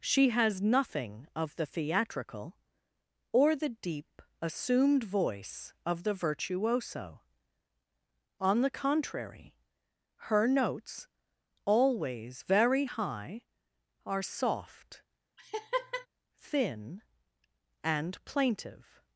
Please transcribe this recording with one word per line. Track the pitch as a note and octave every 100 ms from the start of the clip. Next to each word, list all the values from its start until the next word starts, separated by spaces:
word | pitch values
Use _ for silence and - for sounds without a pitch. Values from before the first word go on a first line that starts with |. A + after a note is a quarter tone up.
She | - - C4+
has | A3+ A3 F#3+
nothing | G#3 B3+ C4+ D3+ A2 G#2+ C#3+
of | D3+ D#3+ -
the | D3+
theatrical, | F3 D3+ F3+ A3+ C#3+ A#2 G#2+ A2+ - _ _ _ _ _ _ _
or | A#3+ D4
the | D4+ D4 A3+
deep, | F3+ D3+ - - - _
assumed | E3 - - B3 C#4 C#4+
voice | G#3+ G3 D3 G2+ G2 - - _
of | E3+ E3+
the | F#3+
virtuoso; | G3 D#3+ D3+ - F#3 A3 A#3+ - C3+ F2+ D#2 _ _ _ _ _ _ _ _ _ _ _ _
on | F#3+ A3
the | C4+
contrary, | - C#4 D#4 - C#3 G#2 - - _ _ _ _ _ _ _ -
her | G#3 A#3
notes, | C4+ G#3 C3+ - - - _ _ _ _ _
always | - G#3+ C4+ A#3 C#3+ A#2+ A#2 B2+
very | - F#3+ A#3+ C4+
high, | C#4 - F3 A2 A#2 A3+ _ _ _ _ _ _ G3+
are | G3
soft, | - - A#3+ A#2 F2+ - _ - _ _ _ _ - G#4+ - B4 B4+ B4+ B4+ _ _
thin, | _ - D4 G#3 G#2+ G#2+ F#3+ _ _ _ _ _ _ _ _
and | E3 D3+ E3 F#3
plaintive. | - C#4+ C4 G#3+ - - - _ _